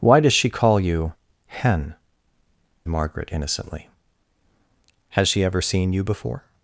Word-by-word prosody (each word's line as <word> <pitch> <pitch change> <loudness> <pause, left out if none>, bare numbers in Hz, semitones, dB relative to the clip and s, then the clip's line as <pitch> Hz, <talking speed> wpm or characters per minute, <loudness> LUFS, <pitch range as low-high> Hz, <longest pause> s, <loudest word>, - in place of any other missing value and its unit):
"Why 120 +5 +8
does 145 -5 +5
she 125 +4 +5
call 110 -3 +3
you 85 -3 -2 0.3
'Hen'?" 75 0 -2 0.9
Margaret 80 -1 -5
innocently. 75 -3 -5 1.2
"Has 100 -1 +2
she 95 +3 +3
ever 90 -1 0
seen 95 0 0
you 95 +1 -1
before?" 95 - -6
95 Hz, 125 wpm, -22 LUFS, 80-100 Hz, 1.2 s, Why